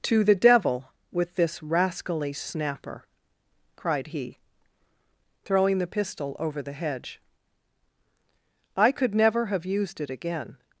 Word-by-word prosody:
To 220 -2 +4
the 210 0 +7
devil 185 - +5 0.2
with 175 0 -2
this 170 -1 0
rascally 165 -2 -1
snapper," 145 -1 -6 0.7
cried - - -2
he, - - -7 1.0
throwing 195 0 +3
the 180 -1 -1
pistol 170 -8 -4
over 150 -2 -3
the 140 0 -9
hedge. 145 -4 -6 1.5
"I 215 +5 +6
could 255 -5 -1
never 220 +2 +4
have 190 -4 -3
used 190 -2 -3
it 145 - -5
again. 160 +4 -6
175 Hz, 120 wpm, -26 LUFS, 150-205 Hz, 1.5 s, the